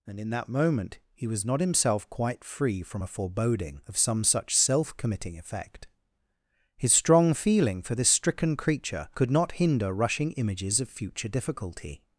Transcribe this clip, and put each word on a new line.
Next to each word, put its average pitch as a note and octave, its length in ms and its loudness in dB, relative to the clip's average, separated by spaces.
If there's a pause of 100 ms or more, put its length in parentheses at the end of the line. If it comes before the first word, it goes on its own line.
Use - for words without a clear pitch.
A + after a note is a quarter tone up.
And G2+ 120 -10
in G#2+ 120 -6
that A#2+ 180 -4
moment C3 500 0 (140)
he - 140 -6
was G#2+ 180 -2
not B2+ 140 0
himself D3 500 2
quite A#2+ 340 -4
free G#2+ 380 -2
from F#2 220 -8
a F#2 60 -6
foreboding F#2+ 800 -2
of G2+ 100 -6
some A2 260 2
such - 320 0
self D3+ 400 2
committing F#2+ 420 -4
effect. - 500 -12 (920)
His - 160 2
strong E3 400 6
feeling C#3 480 2
for - 120 -6
this A#2+ 160 2
stricken D#3+ 460 2
creature G2 580 -4
could B2+ 160 0
not D#3+ 240 2
hinder B2+ 380 2
rushing A#2 420 -2
images G2 460 -2
of C3 80 -4
future - 400 -8
difficulty. G2 760 -6 (140)